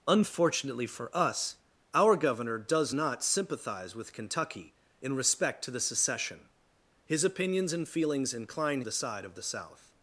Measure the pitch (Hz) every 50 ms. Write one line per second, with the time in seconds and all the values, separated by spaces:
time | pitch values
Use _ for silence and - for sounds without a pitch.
0 | _ - 180 214 208 - - - 170 156 - - - 135 123 120 123 110 - -
1 | 120 - - 175 175 131 107 - - - - _ _ _ _ _ _ _ - 156
2 | 196 220 208 151 156 143 120 110 120 117 117 110 107 - 160 160 151 123 135 143
3 | 156 147 123 - - - - 196 196 - 160 123 - 123 104 92 92 92 101 117
4 | 110 - - - 107 104 - 165 160 - - 101 82 - _ _ _ _ _ _
5 | - 131 139 131 127 - - - 175 143 - - - - 123 123 - - 120 -
6 | - - 123 110 - - 87 78 - _ _ _ _ _ _ _ _ _ _ _
7 | _ _ 156 151 156 185 - - 185 185 185 190 190 170 160 170 160 - - 165
8 | 156 151 143 139 135 123 - 117 113 - - 160 156 147 143 135 123 110 - -
9 | - 123 110 101 95 95 87 92 - - - 107 87 80 107 - - - _ _